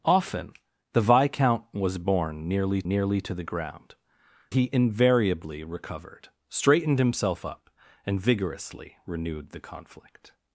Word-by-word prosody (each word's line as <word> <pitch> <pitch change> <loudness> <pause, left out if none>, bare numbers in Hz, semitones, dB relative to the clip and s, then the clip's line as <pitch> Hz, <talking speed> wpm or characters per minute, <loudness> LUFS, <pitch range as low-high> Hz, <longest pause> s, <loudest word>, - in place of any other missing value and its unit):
Often 185 0 +1 0.4
the 120 - +4
Viscount 125 0 +4
was 95 -2 -2
borne 80 -4 -2
nearly 95 +1 0
nearly 100 +1 0
to 95 - -7
the 90 -1 -7
ground - - -8 0.5
he 125 -1 +1
invariably 110 - +2
recovered, 85 +2 -12 0.2
straightened 145 -1 +3
himself 120 -8 0
up - - -10 0.4
and 100 -1 -1
vigorously 100 -5 -3
renewed 80 -3 -7
the - - -13
conflict. - - -18
100 Hz, 120 wpm, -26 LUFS, 90-125 Hz, 0.5 s, the